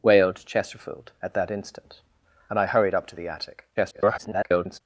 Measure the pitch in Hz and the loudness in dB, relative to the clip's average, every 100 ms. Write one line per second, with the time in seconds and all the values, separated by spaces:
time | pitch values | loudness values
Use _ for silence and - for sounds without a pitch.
0 | 110 101 92 92 - - - - - - | 8 6 6 0 -6 -6 -6 -12 -16 -16
1 | - _ 92 101 90 101 - - _ - | -18 _ -8 -4 -4 -6 -10 -18 _ -20
2 | _ _ _ _ _ 104 95 120 101 92 | _ _ _ _ _ -2 0 2 2 0
3 | - - 85 80 - - _ - 92 - | -4 -12 -10 -10 -14 -16 _ -4 -4 0
4 | 101 - - 104 - 87 90 - | -2 -2 -6 -6 0 0 0 -12